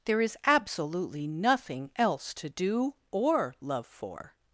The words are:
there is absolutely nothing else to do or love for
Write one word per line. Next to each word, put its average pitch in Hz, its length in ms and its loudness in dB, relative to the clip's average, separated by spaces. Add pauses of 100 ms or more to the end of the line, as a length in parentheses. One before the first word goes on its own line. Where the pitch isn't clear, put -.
there 220 160 2
is 226 240 0
absolutely 156 800 0
nothing 156 680 0
else 196 380 0
to - 160 -10
do 220 480 0 (160)
or 214 500 2
love 131 260 -4
for - 500 -12 (180)